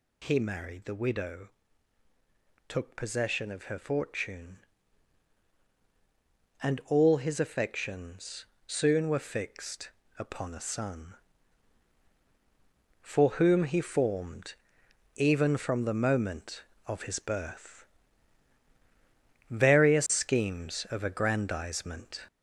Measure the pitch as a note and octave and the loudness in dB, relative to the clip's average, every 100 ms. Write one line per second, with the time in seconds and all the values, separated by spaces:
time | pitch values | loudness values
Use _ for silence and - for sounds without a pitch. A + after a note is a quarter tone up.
0 | _ _ - C#3+ G#2+ F#2 F2 F2 G2+ G2+ | _ _ 0 2 2 -4 -10 -12 -10 -4
1 | B2 G#2+ F2+ F2 G2 _ _ _ _ _ | -2 -2 -6 -10 -18 _ _ _ _ _
2 | _ _ _ _ _ _ _ C#3 - - | _ _ _ _ _ _ _ -6 -6 -8
3 | A2+ A#2+ A2+ - G#2+ F#2+ - G2+ - C#3+ | -4 -2 -2 -2 -6 -10 -8 -10 -2 -2
4 | - - - F2+ F2 F#2+ _ _ _ _ | -2 -6 -6 -8 -14 -18 _ _ _ _
5 | _ _ _ _ _ _ _ _ _ _ | _ _ _ _ _ _ _ _ _ _
6 | _ _ _ _ _ _ C#3 C3+ - D3 | _ _ _ _ _ _ -2 -2 2 6
7 | D#3+ D3+ D3 D3+ D3 - G#2+ - - F#2 | 6 6 0 -2 -2 0 -2 -4 -8 -8
8 | F2 F2+ - - - _ - - D3+ D#3 | -12 -14 -14 -16 -18 _ -10 0 4 4
9 | D#3+ D3 - A2+ F#2 - - - - _ | 2 -2 -2 -6 -6 -10 -14 -12 -16 _
10 | _ - - - F2+ E2 - - G#2 E2 | _ -14 -12 -8 -8 -8 -8 -6 -6 -8
11 | D#2+ F#2 _ _ _ _ _ _ _ _ | -14 -20 _ _ _ _ _ _ _ _
12 | _ _ _ _ _ _ _ _ _ _ | _ _ _ _ _ _ _ _ _ _
13 | - - C#3+ - E3+ F3+ D#3 E3 - - | -2 4 4 6 4 4 4 0 0 0
14 | A#2+ G2 F2 E2+ - - _ _ _ _ | 0 0 -8 -12 -16 -18 _ _ _ _
15 | _ - C#3+ D3 D3 C#3+ - B2 A2+ A2 | _ 0 2 4 2 2 0 0 0 2
16 | B2 C3+ G2+ E2 - - - _ - G#2+ | 2 2 0 -4 -10 -16 -18 _ -8 -8
17 | - F#2+ - G#2 E2 - - - - _ | -6 -6 -4 -4 -4 -12 -18 -20 -20 _
18 | _ _ _ _ _ _ _ _ _ _ | _ _ _ _ _ _ _ _ _ _
19 | _ _ _ _ _ A2+ C3 D3 D3+ D3+ | _ _ _ _ _ 4 8 8 8 6
20 | - - - B2+ G2+ F2 E2+ - - A2 | 2 -2 2 2 2 -4 -8 -8 -6 -4
21 | G2+ F#2 G#2+ G#2+ G2+ E2 E2+ E2 F2 E2 | -4 0 2 2 -2 -4 -4 -6 -8 -12
22 | - - - _ | -12 -16 -16 _